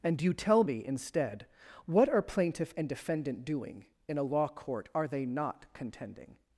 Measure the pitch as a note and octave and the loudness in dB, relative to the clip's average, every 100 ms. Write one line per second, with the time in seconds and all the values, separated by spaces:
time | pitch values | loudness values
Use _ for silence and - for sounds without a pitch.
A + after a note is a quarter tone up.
0 | F3 D#3 F3 F3 G#3 A3 F#3 A2+ B2+ C3+ | 0 2 2 0 4 6 6 0 -4 -6
1 | - E3 B2+ G#2 - _ - - - F3 | -2 -2 -2 -4 -14 _ -20 -16 2 6
2 | C#4 A3 - - E3+ D#3+ D#3+ - D#3 - | 6 4 2 0 0 0 -4 -2 -4 -4
3 | - D#3+ C#3+ A#2 B2 D3 G#2+ C#3+ - _ | -2 -2 -2 -6 -4 -4 -4 -12 -18 _
4 | - D3 C#3 D3 D3 - - A#2 - D#3+ | -6 -2 0 0 0 -4 -6 -6 -4 -4
5 | D3+ C#3 C3 C3+ D3 - - - A#2+ - | -2 -2 -2 -2 -4 -6 -16 -12 -12 -10
6 | G#2 F#2+ - - _ | -14 -12 -18 -20 _